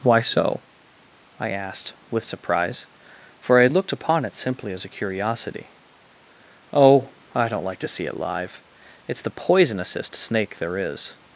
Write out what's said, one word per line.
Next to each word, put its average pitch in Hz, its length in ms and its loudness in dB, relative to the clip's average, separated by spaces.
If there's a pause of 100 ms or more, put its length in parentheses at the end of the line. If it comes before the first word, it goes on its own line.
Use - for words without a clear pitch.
"Why 117 180 6
so?" - 400 0 (760)
I 110 100 -6
asked, 98 440 -8 (160)
with 113 140 -2
surprise, 87 640 -2 (540)
for 123 200 4
I 123 40 8
had 131 100 4
looked 190 180 0
upon 160 340 0
it 101 100 -8
simply 123 380 -4
as 92 100 -8
a 98 60 -12
curiosity. 104 800 -4 (1040)
"Oh, 135 360 6 (260)
I 120 120 0
don't 101 180 -4
like 92 140 -8
to - 80 -6
see - 180 -4
it 65 120 -6
live. 87 420 -6 (480)
It's - 140 -6
the - 80 -4
poisonousest 120 880 0
snake - 440 -2
there 87 180 -4
is." 87 360 -4 (220)